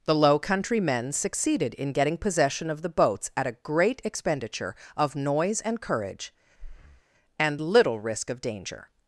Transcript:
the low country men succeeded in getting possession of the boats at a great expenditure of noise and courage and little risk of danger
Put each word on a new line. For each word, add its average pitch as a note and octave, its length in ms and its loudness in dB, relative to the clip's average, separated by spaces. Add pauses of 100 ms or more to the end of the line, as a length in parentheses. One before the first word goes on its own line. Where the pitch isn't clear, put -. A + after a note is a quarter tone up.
the D#3 100 2
low D3+ 240 6
country G3 400 0
men C3+ 320 0
succeeded G3 640 -2
in C#3 180 -4
getting D3 240 2
possession D#3+ 540 0
of D3+ 100 -6
the F3 80 -6
boats C3 480 2
at C3 100 -2
a B2+ 40 -4
great E3+ 520 0
expenditure C3 720 -4 (220)
of D3 180 0
noise D3 460 0
and A3+ 180 -4
courage G2+ 540 -6 (1040)
and D3+ 240 0
little D#3 400 4
risk A2 280 -4
of B2 120 -6
danger G2+ 480 -8 (180)